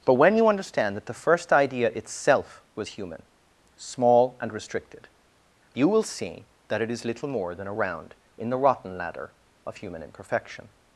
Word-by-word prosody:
But 130 - +6
when 185 +11 +7
you 225 0 +6
understand 195 - +1
that 105 0 -10
the 120 - -9
first 170 +8 +2
idea 130 -4 +4
itself - - 0
was - - -7
human, - - -12 0.5
small 120 0 +3
and 115 -2 -6
restricted, 110 - -10 0.7
you - - +4
will 220 +2 +4
see - - -9 0.2
that 110 - -2
it 115 +1 -2
is 120 0 -6
little 120 +6 -5
more 90 -9 -5
than 100 +1 -11
a 100 - -8
round 110 +2 -5 0.2
in 115 - -7
the 130 - -1
rotten 125 -9 +1
ladder 90 - -9 0.3
of - - -11
human - - -12
imperfection. - - -7
120 Hz, 175 wpm, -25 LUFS, 110-140 Hz, 0.7 s, when